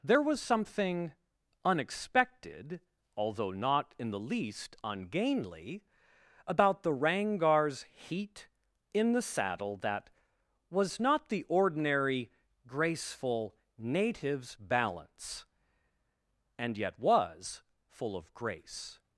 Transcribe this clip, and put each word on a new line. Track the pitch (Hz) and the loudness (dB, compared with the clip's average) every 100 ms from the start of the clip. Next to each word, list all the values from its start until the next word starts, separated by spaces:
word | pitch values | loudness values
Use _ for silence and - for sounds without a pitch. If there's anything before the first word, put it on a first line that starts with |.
There | 139 262 | 6 4
was | 294 285 | 4 0
something | - 226 208 - 190 175 170 - _ _ _ _ | 2 0 2 -2 0 0 -4 -10 _ _ _ _
unexpected, | 175 170 120 - - 254 247 _ 85 76 135 170 _ _ _ | 0 0 -2 -8 2 2 2 _ -16 -14 -12 -14 _ _ _
although | - 107 104 101 | -4 -4 0 -2
not | 95 127 143 - - | -2 0 0 -2 -8
in | 117 | -4
the | 101 | -4
least | 110 240 117 - - - | -4 -4 -4 -8 -14 -8
ungainly, | 107 98 92 160 247 269 98 82 90 196 _ _ _ _ _ - - | -6 -6 -4 -2 0 -2 -4 -10 -12 -12 _ _ _ _ _ -12 -2
about | 185 202 190 | 4 4 4
the | 170 | 0
Rangar's | 135 151 185 214 202 160 156 151 131 | 2 2 2 0 2 6 6 4 -4
heat | - - - 175 208 - - _ _ _ _ | -16 -20 -6 -6 -6 -12 -20 _ _ _ _
in | 208 226 | 2 4
the | 240 | 2
saddle | - - 98 87 101 101 | 0 -2 -2 -2 -6 -4
that | 107 101 - _ _ _ _ _ _ | -2 -2 -6 _ _ _ _ _ _
was | 180 196 - | -2 0 0
not | 247 302 - | 2 2 2
the | 202 | -4
ordinary, | - 175 190 156 151 139 139 131 117 _ _ _ | 2 4 4 2 2 2 2 0 -4 _ _ _
graceful | 120 135 165 156 - - 131 117 107 _ _ - | -10 -2 0 -2 -8 -4 -2 0 -2 _ _ -10
natives | 113 160 226 - 139 143 120 - | -2 0 0 -2 -4 -4 -8 -18
balance | 95 123 113 87 76 _ - - - _ _ _ _ _ _ _ _ _ _ - | 0 2 2 -2 -12 _ -14 -14 -16 _ _ _ _ _ _ _ _ _ _ -6
and | 120 107 | -6 -2
yet | 98 - | -4 -2
was | 143 226 85 80 - - _ _ _ | 2 2 2 -8 -14 -14 _ _ _
full | - 120 | -10 -6
of | 95 82 | -6 -10
grace. | - 117 85 - - - - _ | -8 -6 -6 -12 -14 -14 -18 _